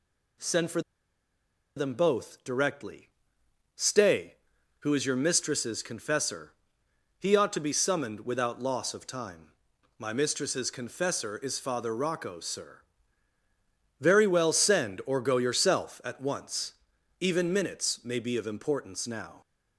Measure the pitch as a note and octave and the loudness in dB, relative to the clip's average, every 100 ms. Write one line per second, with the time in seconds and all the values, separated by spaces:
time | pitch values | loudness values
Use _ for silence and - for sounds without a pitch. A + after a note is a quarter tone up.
0 | _ _ _ _ - E3+ E3 - - _ | _ _ _ _ 0 2 2 -2 -4 _
1 | _ _ _ _ _ _ _ - C#3 A#2 | _ _ _ _ _ _ _ -6 -4 2
2 | E3+ A#2 - - - B2+ C#3+ - G2+ D2+ | 4 4 -4 -14 -4 0 0 0 -14 -14
3 | _ _ _ _ _ _ _ - - G#3 | _ _ _ _ _ _ _ -2 4 6
4 | G3+ A#2 E2 _ _ _ _ _ D3 C#3+ | 6 4 0 _ _ _ _ _ 0 0
5 | B2 B2+ D#3 E3+ - C#3+ A#2+ G#2 - A2+ | 0 0 2 2 0 -4 -4 -6 -8 -10
6 | - D3+ - F2 D#2 _ _ _ _ _ | -2 -2 -2 -6 -14 _ _ _ _ _
7 | _ _ F#3+ G3+ G3+ F3+ D3 C3 - F3+ | _ _ 4 4 4 0 -2 0 0 0
8 | B2 G#2+ A#2 B2 A#2+ A#2 B2+ B2 G#2 G2+ | -2 -6 -4 -2 -2 -2 -2 -2 -4 -10
9 | - C3 A2 E2 D#2 _ _ _ _ _ | -10 -10 -10 -12 -20 _ _ _ _ _
10 | A2 A#2 D3 - C#3+ C3+ A#2 - A#2+ - | -6 0 0 -2 -4 -4 -6 -6 -12 -4
11 | F3+ - A2 G#2 C3+ - C3+ A#2+ A2+ A2+ | -2 -2 -6 -8 -8 -6 -4 -4 -4 -2
12 | D3+ D#3+ A2+ F2 - - D2+ - _ _ | -4 -4 -8 -10 -10 -10 -12 -20 _ _
13 | _ _ _ _ _ _ _ _ _ _ | _ _ _ _ _ _ _ _ _ _
14 | D3 G3+ G#3+ F3 E3 D3 - F#3+ A2+ F#2 | 6 6 6 4 4 4 4 4 2 -6
15 | - C3 A#2+ B2+ B2 A#2+ F#3+ C#3 E2 - | -2 0 2 2 2 2 4 2 0 -10
16 | B2 - C3 A#2+ - - - _ _ _ | -10 -6 -6 -6 -6 -8 -8 _ _ _
17 | _ _ F#3 F3 F3 G3 D3+ E2+ - - | _ _ 0 2 2 0 -2 -4 -6 -6
18 | A#2+ B2 A#2 A#2 G#2 G#2+ - C#3 F#2+ F#2 | -4 -4 -2 -2 -2 -6 -2 -2 -4 -10
19 | - A2+ F2 - _ _ _ | -8 -8 -10 -16 _ _ _